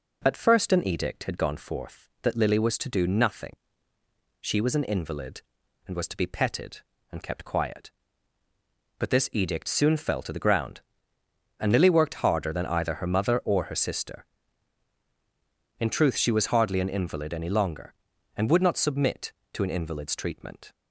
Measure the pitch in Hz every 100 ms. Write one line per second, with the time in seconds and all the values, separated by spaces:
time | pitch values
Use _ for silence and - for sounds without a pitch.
0 | _ _ - - - 226 - 185 98 82
1 | 76 - - 87 78 73 - 73 64 -
2 | _ _ 120 113 107 107 113 - 127 101
3 | 87 101 113 - - - _ _ _ _
4 | _ _ _ _ - 104 120 147 135 101
5 | 76 73 67 - _ _ _ _ - 87
6 | - - 90 - 127 - 50 - _ _
7 | _ 85 - - - 85 73 - - _
8 | _ _ _ _ _ _ _ _ _ _
9 | 113 131 - 110 87 82 - - 147 156
10 | - 69 - 78 107 95 60 50 _ _
11 | _ _ _ _ _ _ 107 120 185 165
12 | 156 - 107 82 78 82 87 85 82 80
13 | 90 92 101 120 - 98 82 - - -
14 | - - _ _ _ _ _ _ _ _
15 | _ _ _ _ _ _ _ _ 113 -
16 | 151 - - 110 - 117 107 95 92 98
17 | 87 78 76 80 85 104 95 78 - _
18 | _ _ _ - 110 170 180 - - 135
19 | 135 - - _ _ - 95 85 80 78
20 | 73 - 87 78 50 50 - _ _